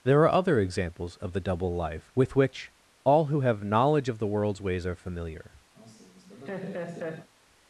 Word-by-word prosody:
There 140 +4 +6
are 160 - +8
other 180 -9 +4
examples 90 -2 -4
of 90 - -10
the 100 - -3
double 90 -1 -3
life, 80 -2 -6
with 130 -1 +3
which 135 -1 +1 0.3
all 150 +5 +6
who 145 0 0
have 115 -5 +1
knowledge 130 +7 +3
of 120 -4 -3
the 110 -2 -2
world's 105 -1 -1
ways 90 -2 -3
are 90 -1 -4
familiar. 85 -3 -11
100 Hz, 155 wpm, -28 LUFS, 90-130 Hz, 0.3 s, are